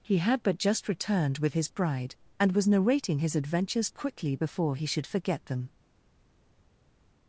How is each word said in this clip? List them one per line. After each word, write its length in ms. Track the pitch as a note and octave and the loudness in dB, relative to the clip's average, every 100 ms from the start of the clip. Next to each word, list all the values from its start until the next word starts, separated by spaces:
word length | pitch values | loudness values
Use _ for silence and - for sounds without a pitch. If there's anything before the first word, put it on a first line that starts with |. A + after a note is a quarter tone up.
He 140 | - F#3+ | 0 0
had 240 | F#3 B3+ | 2 2
but 160 | G3+ F3 | 0 0
just 320 | G3 A3 - | 0 0 -2
returned 480 | F3+ - G3+ C#3+ C3+ | -6 0 0 2 0
with 160 | D3 | 0
his 140 | E3 D#3+ | 0 -2
bride, 480 | - E3+ C3 B2 - - _ | -2 -2 -2 -6 -10 -20 _
and 140 | G3+ | 2
was 140 | F#3+ G3 | 4 4
narrating 520 | G3+ G3 C#4 - C#3+ | 4 4 2 0 0
his 160 | D#3+ | 0
adventures 560 | D3+ C#3+ E3+ F#3+ A#3 A3 | 0 0 -2 0 -2 -4
quickly 440 | - - - D3+ | -6 -8 -4 -4
before 400 | C3+ D#3+ - D#3+ | -2 -4 -2 -2
he 120 | C3+ D3+ | -2 -2
should 180 | D#3 | -4
forget 400 | - G3+ - E3 | -4 -4 -2 -4
them. 260 | - B2+ B2+ _ _ _ _ _ _ _ _ _ _ _ _ _ _ _ | -4 -6 -6 _ _ _ _ _ _ _ _ _ _ _ _ _ _ _